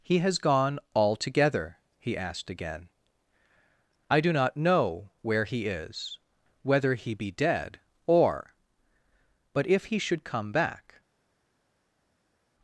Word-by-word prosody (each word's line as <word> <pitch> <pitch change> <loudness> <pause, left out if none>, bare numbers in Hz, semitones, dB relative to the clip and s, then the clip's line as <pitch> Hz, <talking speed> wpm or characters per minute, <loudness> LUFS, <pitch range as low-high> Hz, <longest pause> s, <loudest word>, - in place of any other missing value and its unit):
"He 180 - +3
has 180 0 +2
gone 140 -2 +3 0.2
altogether?" 130 +8 +2 0.2
he - - -4
asked - - -7
again. 85 +1 -9 1.2
"I 140 - +6
do 170 +2 +3
not 130 -1 +1
know 150 - +2
where 110 -1 +1
he 115 -1 -4
is, 90 -7 -7 0.5
whether 135 -1 +3
he 115 0 -7
be 105 -1 -7
dead 95 - -1 0.3
or." 170 0 +4 1.0
"But 140 0 0
if 190 +3 +2
he 215 - +1
should 175 -4 -2
come 105 -2 -6
back?" - - -2
135 Hz, 120 wpm, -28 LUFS, 110-165 Hz, 1.2 s, I